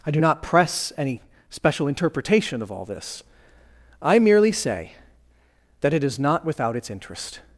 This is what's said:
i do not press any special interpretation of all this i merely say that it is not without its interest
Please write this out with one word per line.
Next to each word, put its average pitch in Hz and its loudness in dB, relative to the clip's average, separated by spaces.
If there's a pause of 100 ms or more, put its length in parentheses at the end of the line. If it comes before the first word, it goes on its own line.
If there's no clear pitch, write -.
i 156 -2
do 151 2
not 160 2
press - 0
any 135 -4 (280)
special - 0
interpretation 151 0
of 104 -8
all 95 -10
this - -12 (800)
i 185 4
merely 214 6
say 90 -4 (880)
that 143 2
it 156 0
is 135 -2
not 147 0
without 127 -2
its 120 -8
interest - -14 (180)